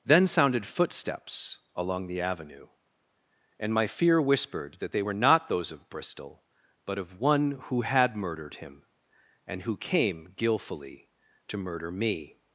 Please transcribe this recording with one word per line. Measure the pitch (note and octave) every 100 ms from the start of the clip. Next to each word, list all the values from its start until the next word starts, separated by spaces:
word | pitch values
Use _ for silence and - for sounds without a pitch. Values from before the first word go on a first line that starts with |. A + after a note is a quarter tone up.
Then | A#2 D#3+ F#3
sounded | - C#3 B2
footsteps | G#2 - F3 - - D2 - - - - _
along | - F2+ F#2 F2+
the | F2+
avenue, | F2+ F2 D2+ C#2+ C#2 _ _ _ _ _ _ _ _ _
and | G#2+
my | A2+
fear | G#2+ - E3+ E3
whispered | C#3 C3+ - E2+ C#2+ -
that | G#2+
they | G#2+
were | G2+
not | G2+ B2 D#3+ -
those | F2+ E2+
of | D2+ _
Bristol | D#2+ - - C#2+ D#2 _ _ _ _ -
but | G2
of | F2 F#2
one | C3+ C#3+ C#3+ C#3
who | - B2
had | G#2+ C3 B2+ G#2+
murdered | F#2 D#2+ D2+ -
him, | D2+ C#2 _ _ _ _ _ _ -
and | F#2
who | F#2+ G#2
came | - F3+ A2+ E2 E2+ F#2
guilefully, | A2+ A2 - E2 C#2 C2+ _ _ _ _ -
to | G2+
murder | F#2 E2+ E2
me! | F#2 A2+ F2 D2+ _ _